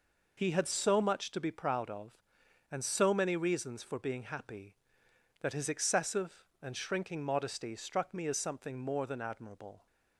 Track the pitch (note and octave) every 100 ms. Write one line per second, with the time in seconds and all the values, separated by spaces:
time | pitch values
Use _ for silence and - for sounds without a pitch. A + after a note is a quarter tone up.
0 | _ _ _ - G3 E3 F3+ - G#3 G3+
1 | G#3 G3 - F3 D#3 - D3+ B2 A2 G#2
2 | G#2+ _ _ _ _ _ _ C#3 - -
3 | G3 G3 F#3 F3 E3+ E3+ C3+ A#2 - B2+
4 | C3+ B2+ A2 D3 - G#2 G2 _ _ _
5 | _ _ _ _ C#3+ C#3+ C3+ D3+ - F#3+
6 | E3 G#3 F3+ - _ _ C#3 B2+ - F#3+
7 | F#3 E3 C#3+ C#3 C3+ - A#2+ A2 - F#3+
8 | F#3 F#3 D#3+ C#3 E3 C3+ D3 B2+ B2+ C#3+
9 | C3 C3 A2+ A2+ A2 G2+ G#2 G2+ _ _
10 | _